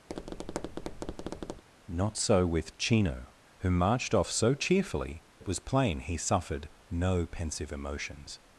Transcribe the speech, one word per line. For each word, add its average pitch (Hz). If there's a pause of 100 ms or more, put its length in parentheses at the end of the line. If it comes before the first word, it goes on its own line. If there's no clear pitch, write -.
(1900)
Not 92
so 92
with 82
Chino, 80 (300)
who 92
marched 92
off 92
so 113
cheerfully 90 (140)
it -
was 90
plain 113
he 85
suffered 80 (220)
no 87
pensive -
emotions. 71 (200)